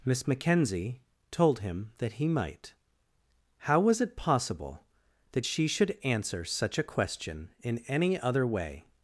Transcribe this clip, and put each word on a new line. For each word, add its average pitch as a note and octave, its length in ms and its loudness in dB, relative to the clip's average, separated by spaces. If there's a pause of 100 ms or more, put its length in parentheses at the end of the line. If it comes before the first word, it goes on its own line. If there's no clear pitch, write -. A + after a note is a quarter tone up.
Miss B2+ 240 0
Mackenzie B2+ 720 0 (320)
told D3+ 260 4
him G2 400 -6
that A2+ 140 -4
he D3+ 160 -2
might. A2 460 -2 (880)
How D3+ 180 4
was A3+ 200 4
it G#3+ 160 -2
possible D2+ 680 -2 (480)
that B2 140 -2
she - 220 0
should F#3+ 380 0
answer G#2+ 400 -2
such - 340 -2
a D#3 60 0
question D#2+ 680 -4 (140)
in A#2 240 -4
any F3 320 0
other B2+ 260 2
way? E2+ 400 -4 (180)